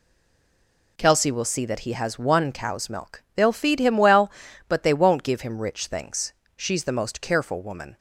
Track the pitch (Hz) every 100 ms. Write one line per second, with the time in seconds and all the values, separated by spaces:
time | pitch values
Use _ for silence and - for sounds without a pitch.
0 | _ _ _ _ _ _ _ _ _ -
1 | 160 156 147 120 117 - 117 107 120 117
2 | 113 - 123 160 147 - 117 95 - 107
3 | - - _ - 220 226 294 294 247 220
4 | 208 196 202 - - - _ 165 160 147
5 | 185 160 - 123 123 110 107 - - 87
6 | 64 - - _ _ _ - 185 143 123
7 | 107 - - 170 - 90 98 90 71 -